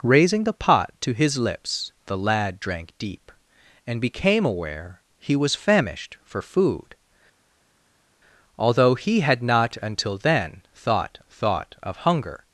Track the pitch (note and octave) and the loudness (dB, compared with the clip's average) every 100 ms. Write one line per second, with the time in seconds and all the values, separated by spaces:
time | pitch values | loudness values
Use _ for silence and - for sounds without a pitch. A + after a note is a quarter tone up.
0 | A#2+ C3+ F3 G#3+ A3 - - C3 - _ | 6 6 6 2 -2 -2 2 2 2 _
1 | - A2+ D3+ C3+ A2+ E2 - - - _ | -6 0 0 0 -2 -4 -8 -8 -10 _
2 | - G2 G2+ G#2+ G2+ F#2 - E2+ E2 _ | -8 -4 0 0 -2 -6 -8 -8 -10 _
3 | G#2 F2 - _ _ _ _ _ - A#2 | -10 -10 -18 _ _ _ _ _ -8 -4
4 | B2 - F#3+ A3 D#3+ F2+ D#2 D2+ F2+ F#2 | -4 0 2 2 0 -2 -6 -8 -12 -18
5 | _ _ - C#3+ C#3+ - - G#3 G#2 D#2 | _ _ -2 0 0 -2 2 2 2 -8
6 | - - _ G2 - - F3+ F2 - - | -16 -20 _ -10 -2 0 0 -2 -10 -20
7 | _ _ _ _ _ _ _ _ _ _ | _ _ _ _ _ _ _ _ _ _
8 | _ _ _ _ _ - A2+ A#2+ B2+ B2+ | _ _ _ _ _ 0 2 4 4 4
9 | - A3+ C#3+ B2+ A#2+ A#2 A#2 - A2 G#2 | 0 0 2 0 2 2 0 -4 -8 -6
10 | G#2+ G2 D3+ D3+ E2 F#2 _ - - G#2 | -6 -2 0 0 -2 -12 _ -8 -2 -2
11 | - - _ - G#2+ F2 - - - F#2+ | -2 -12 _ -4 -2 -2 -6 -12 -12 -2
12 | E3+ E3+ F#2 C2+ _ | 0 0 -4 -14 _